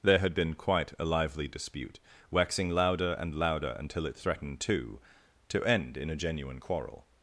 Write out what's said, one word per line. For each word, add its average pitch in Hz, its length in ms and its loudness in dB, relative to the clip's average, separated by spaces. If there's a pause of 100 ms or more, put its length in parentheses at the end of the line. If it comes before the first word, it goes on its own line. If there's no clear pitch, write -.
There 95 160 8
had 92 140 2
been 82 220 2
quite 87 420 0
a 85 80 -2
lively 78 420 0
dispute, - 520 -10 (320)
waxing 90 400 2
louder 90 480 2
and 80 160 -4
louder 78 420 0
until 78 300 -4
it - 80 -6
threatened 73 460 -4
to 58 380 -2 (500)
to - 140 0
end 82 320 0
in 67 140 -4
a 80 60 -2
genuine 71 440 -4
quarrel. 60 480 -6 (180)